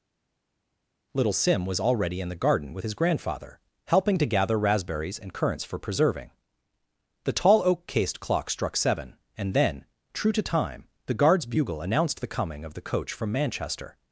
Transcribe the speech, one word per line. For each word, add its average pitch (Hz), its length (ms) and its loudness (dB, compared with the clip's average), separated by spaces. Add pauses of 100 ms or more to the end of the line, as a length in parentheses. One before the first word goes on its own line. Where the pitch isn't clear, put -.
(1120)
Little 120 200 2
Sim 101 340 0
was 95 140 -2
already 95 400 0
in 90 80 -4
the 90 80 -4
garden 87 360 0
with 92 120 -8
his 104 120 -6
grandfather, 101 680 -4 (260)
helping 190 320 4
to 143 80 4
gather 104 340 2
raspberries 92 580 0
and 101 140 -12
currants 101 320 -2
for - 140 -6
preserving. 98 540 0 (920)
The - 80 0
tall 208 320 6
oak 180 220 0
cased - 340 -2
clock 85 300 -2
struck - 260 -4
seven, 80 400 -2 (220)
and 98 160 -2
then, 98 320 0 (260)
true - 220 0
to 214 80 0
time, 78 440 -4 (200)
the 123 80 -2
guard's 147 320 4
bugle 117 340 -2
announced 120 400 0
the - 80 -4
coming 80 380 -4
of 78 80 -10
the - 80 -10
coach - 320 -4
from 104 180 -4
Manchester. 117 680 -4 (140)